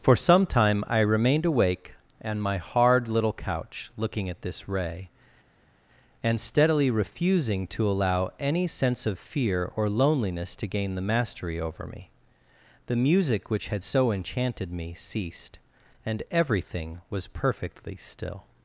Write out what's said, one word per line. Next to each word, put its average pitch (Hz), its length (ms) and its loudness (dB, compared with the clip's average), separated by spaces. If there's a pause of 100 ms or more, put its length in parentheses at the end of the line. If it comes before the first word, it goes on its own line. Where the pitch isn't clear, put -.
For 127 140 6
some 185 320 6
time 104 400 4
I 113 140 2
remained 117 440 2
awake 110 480 2 (320)
on 107 160 -4
my 98 160 0
hard 123 500 2
little 110 260 0
couch, - 640 -8
looking 107 360 -4
at 85 100 -10
this - 260 -8
ray, 90 420 -4 (1120)
and 117 180 0
steadily 147 500 4
refusing 113 760 0
to 110 200 -2
allow 95 440 2 (100)
any 156 260 0
sense 127 380 0
of 101 140 -2
fear 92 580 -2
or 107 140 0
loneliness 107 680 0
to - 100 -6
gain 98 280 -4
the 92 80 -4
mastery 98 580 -4
over 82 260 -6
me 85 220 -14 (760)
the 120 100 0
music 135 540 2
which - 180 -2
had 104 160 -4
so 131 300 2
enchanted 98 600 -4
me 85 240 -6
ceased - 600 -6 (480)
and 110 240 -4
everything 92 680 -2 (100)
was 98 160 -4
perfectly - 680 -4
still. - 500 -10 (180)